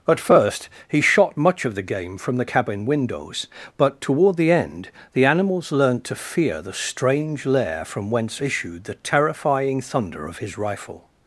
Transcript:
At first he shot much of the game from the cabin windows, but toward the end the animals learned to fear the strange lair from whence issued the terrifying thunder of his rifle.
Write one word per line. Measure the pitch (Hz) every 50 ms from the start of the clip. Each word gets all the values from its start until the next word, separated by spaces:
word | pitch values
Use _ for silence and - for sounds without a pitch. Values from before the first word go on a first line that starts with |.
| _
At | - 160 -
first | - - 240 190 107 101 - - - - - - - _
he | - 151
shot | - - - 214 196 - -
much | 147 147 180 180 - -
of | 127 101
the | 104
game | 98 - 113 98 90 90 95
from | 95 - - 123
the | 123 123
cabin | - - 135 - 113 104 101 104
windows, | 123 151 147 131 110 95 73 76 87 - - - _ - - - - _
but | - 139 139 - _
toward | - - 135 143 185 202 185
the | 165 165 160
end | 175 165 98 73 76 85 92 - _ - - _ _
the | 131 131
animals | 135 151 175 196 196 185 180 - -
learned | 147 139 139 127 123 117 -
to | - 107
fear | - - - - 175 160 120 80 78
the | 87 95 92
strange | - - - - - 135 127 135 147 151 156 151 139 -
lair | 135 131 135 113 82 80 80 80
from | - - 117 101 104
whence | 117 117 113 110 - -
issued | 143 135 - - - 90 85 85 98
the | - 101
terrifying | _ - - - 147 151 156 156 - - 156 139 135 139 135 135 131
thunder | 120 - - 139 107 85 76 76 76
of | 80 90
his | - 104 98 -
rifle. | 101 104 104 101 - - - 90 85 _ _ _ _ _